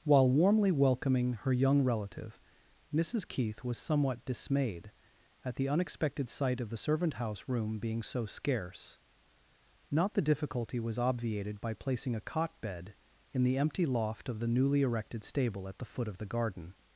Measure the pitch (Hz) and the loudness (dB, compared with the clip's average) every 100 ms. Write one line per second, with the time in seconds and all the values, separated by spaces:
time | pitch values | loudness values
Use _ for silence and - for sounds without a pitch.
0 | 151 143 131 135 185 214 202 151 135 127 | 6 6 8 6 6 6 4 4 4 4
1 | 139 127 123 120 135 127 131 143 127 113 | 2 2 2 0 0 2 4 4 4 0
2 | 101 - 101 - _ _ _ _ _ 147 | -2 -8 -10 -14 _ _ _ _ _ -2
3 | 165 233 190 - 110 107 123 120 - 147 | 0 -2 -4 -2 -2 -2 -6 -6 0 2
4 | 139 117 - 123 - 139 127 85 104 _ | 2 -2 -6 -6 0 0 0 -4 -12 _
5 | _ _ _ _ 131 123 135 151 180 - | _ _ _ _ -8 -4 0 0 -2 -2
6 | 151 - 127 - 131 123 110 110 - 156 | -4 -2 -6 -2 0 0 -4 -4 -2 0
7 | 170 113 117 107 - 123 110 110 113 113 | 0 -2 -6 -6 -4 -2 -2 -2 -2 -4
8 | - 127 110 - - 120 87 - - - | -4 -4 -4 -4 -2 -2 -4 -12 -18 -20
9 | _ _ _ _ _ _ _ _ _ 147 | _ _ _ _ _ _ _ _ _ 0
10 | 190 - 151 147 143 123 117 123 113 113 | 2 0 2 0 0 -4 -4 -4 -2 0
11 | 123 123 117 104 101 104 113 113 - 127 | 0 0 -2 -2 -4 -6 -6 -4 -4 -2
12 | 131 113 - 160 165 _ 107 87 90 - | -2 -4 -4 -4 -4 _ -8 -8 -12 -16
13 | _ _ _ 127 127 131 151 - 160 123 | _ _ _ 0 2 2 0 0 0 0
14 | 110 110 - 110 117 120 139 143 135 113 | -2 -4 -6 -4 0 2 4 4 2 0
15 | - 113 - 147 123 98 95 - - - | -4 -8 -4 -2 -2 -2 -8 -10 -8 -4
16 | 110 92 101 120 113 92 82 - _ | -6 -6 -6 -2 -2 -4 -12 -14 _